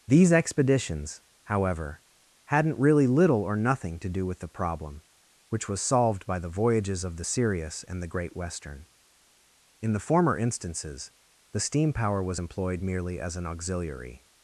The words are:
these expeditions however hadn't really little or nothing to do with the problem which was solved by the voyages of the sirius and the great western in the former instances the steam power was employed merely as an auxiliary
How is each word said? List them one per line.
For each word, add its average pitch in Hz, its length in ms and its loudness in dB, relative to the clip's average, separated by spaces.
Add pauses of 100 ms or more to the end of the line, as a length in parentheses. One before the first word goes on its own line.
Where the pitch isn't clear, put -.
these 170 260 8
expeditions 127 880 2 (220)
however 90 580 -2 (440)
hadn't 151 340 2
really 143 280 6
little 131 360 4
or 101 120 -2
nothing 107 440 -2
to 95 100 -6
do 92 160 -2
with 92 140 -6
the 85 80 -10
problem 80 560 -6 (480)
which 110 160 -4
was 98 140 -4
solved 117 440 0
by 90 140 -4
the 87 80 -8
voyages 98 560 0
of 85 140 -6
the 82 80 -8
sirius 92 580 -2
and 90 220 -8
the 85 40 -8
great 87 280 -6
western 76 500 -10 (960)
in 110 120 0
the 101 60 0
former 151 380 2
instances 85 720 -6 (420)
the - 80 -4
steam 151 320 0
power 104 300 0
was 92 180 -2
employed 92 460 -4
merely 90 400 -4
as 85 160 -6
an 87 80 -6
auxiliary 82 800 -6 (180)